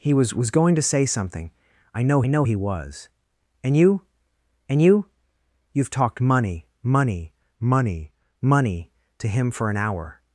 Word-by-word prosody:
He 145 -1 +2
was, 130 -6 +2
was 120 +1 -1
going 165 +6 +4
to 155 - +2
say 140 -1 +2
something, 90 -9 -4 0.4
I 115 - -5
know 140 +2 +3
know 145 +2 +2
he 115 -6 +1
was. 95 -8 -7 0.5
And 135 +3 +1
you 185 +3 +5 0.7
and 140 +3 +2
you? 195 +3 +6 0.6
You've 140 -4 -2
talked 125 -2 -1
money, 120 -10 0 0.2
money 120 - 0 0.2
money, 115 - -1 0.3
money 125 -11 +1 0.3
to - - -5
him 125 +3 -1
for 115 -2 -3
an 105 - -2
hour. 85 - -5
120 Hz, 155 wpm, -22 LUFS, 100-140 Hz, 0.7 s, you